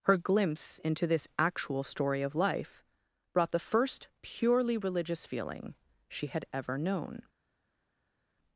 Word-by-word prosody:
Her 195 0 +8
glimpse 185 -3 +1
into 160 +2 0
this 165 -2 +1
actual 150 -4 +1
story 140 0 -1
of 140 +1 -2
life 190 +5 0 0.5
brought 170 -2 +3
the 170 - +2
first 235 +9 +1
purely 235 0 +3
religious 175 -4 -2
feeling - - -6 0.3
she 150 - -5
had 160 +3 -4
ever 135 0 -3
known. 175 +1 -3
170 Hz, 125 wpm, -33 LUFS, 150-195 Hz, 0.5 s, Her